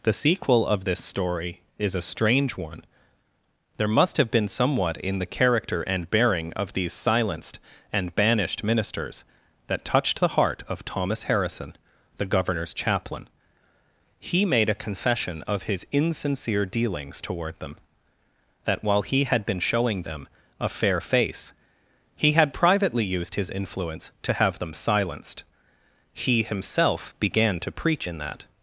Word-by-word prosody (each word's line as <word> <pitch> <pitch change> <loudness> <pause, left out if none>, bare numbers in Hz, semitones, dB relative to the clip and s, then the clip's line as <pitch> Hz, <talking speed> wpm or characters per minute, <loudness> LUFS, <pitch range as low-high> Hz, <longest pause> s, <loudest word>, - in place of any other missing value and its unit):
The 110 - +3
sequel 135 - +4
of 100 -3 0
this 90 -2 -1
story 90 -2 -3 0.2
is 105 -3 0
a 90 - -1
strange 115 +8 +2
one. 80 +1 -9 0.9
There 105 - +1
must 110 +12 +4
have 115 - +3
been 115 -4 +3
somewhat 120 - +1
in 95 0 -3
the 90 - -3
character 115 -6 +1
and 90 -3 -2
bearing 100 -8 +2
of 100 -1 -4
these 90 -2 -1
silenced 110 -7 0 0.3
and 90 -4 -1
banished 105 -3 +2
ministers 110 0 -1 0.4
that - - -3
touched - - +2
the - - +4
heart - - +1
of - - -6
Thomas 105 +4 -3
Harrison, - - -1 0.4
the 100 - -2
governor's 90 -3 -1
chaplain. - - -2 0.9
He 180 +3 +1
made 120 - +3
a 105 - +2
confession 105 -5 -2
of 100 -2 -3
his 100 -3 -3
insincere 140 -8 +1
dealings 95 -9 -3
toward 80 -3 -6
them: - - -10 0.9
that - - 0
while 105 -1 +2
he 135 +6 +2
had 115 -5 +1
been 95 - -2
showing 115 0 +1
them 75 -5 -9 0.3
"a - - 0
fair - - +1
face" - - 0 0.6
he 150 - +5
had 150 -3 +4
privately 180 - +4
used 90 -2 -3
his 100 -3 -2
influence 95 -4 -6
to - - +1
have - - +2
them 80 -3 -7
silenced. 100 +2 0 0.7
He 120 -3 +2
himself 100 -4 0
began 105 -2 +2
to - - -5
preach 155 - -1
in 85 -2 -7
that 75 0 -8
105 Hz, 150 wpm, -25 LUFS, 90-120 Hz, 0.9 s, he